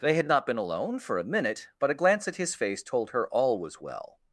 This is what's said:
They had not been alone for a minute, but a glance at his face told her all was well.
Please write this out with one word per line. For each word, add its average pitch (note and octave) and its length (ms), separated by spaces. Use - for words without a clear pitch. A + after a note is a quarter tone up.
They D3+ 140
had D#3+ 120
not D3 200
been A#2+ 100
alone G#2 400
for G#2+ 220
a E2+ 40
minute, B2 460
but C#3 100
a D3+ 40
glance G3 340
at F3 80
his F3 180
face G2 280
told A#2 280
her A#2+ 180
all A#2+ 300
was D#2+ 220
well. - 380